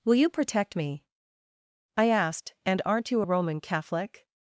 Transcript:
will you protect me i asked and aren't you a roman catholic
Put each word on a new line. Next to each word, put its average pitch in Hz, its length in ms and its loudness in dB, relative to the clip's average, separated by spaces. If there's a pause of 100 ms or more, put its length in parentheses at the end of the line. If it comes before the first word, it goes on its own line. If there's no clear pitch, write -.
will 233 120 4
you 285 140 4
protect 214 460 -2
me 143 300 -6 (920)
i 220 120 4
asked 190 460 -2 (100)
and 190 200 0
aren't 220 260 -2
you 233 120 2
a 208 60 2
roman 175 360 0
catholic 165 640 -6 (160)